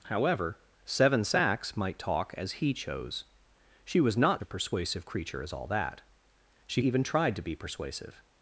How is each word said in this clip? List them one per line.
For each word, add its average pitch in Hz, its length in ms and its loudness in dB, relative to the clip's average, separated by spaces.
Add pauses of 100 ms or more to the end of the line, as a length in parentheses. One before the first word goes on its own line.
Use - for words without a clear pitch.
However, 107 540 0 (260)
Seven 135 380 6
Sachs 117 540 0
might 95 220 -2
talk 87 360 -2
as 95 180 -6
he 143 200 0
chose - 520 -6 (600)
she - 140 2
was 117 180 4
not 151 260 4
a - 60 -8
persuasive - 600 -4
creature 82 360 -6
as - 100 -8
all 65 160 -6
that! 98 340 -2 (640)
She - 160 0
even 127 240 4
tried 151 320 2
to 98 60 -6
be 82 140 -4
persuasive. - 680 -10 (200)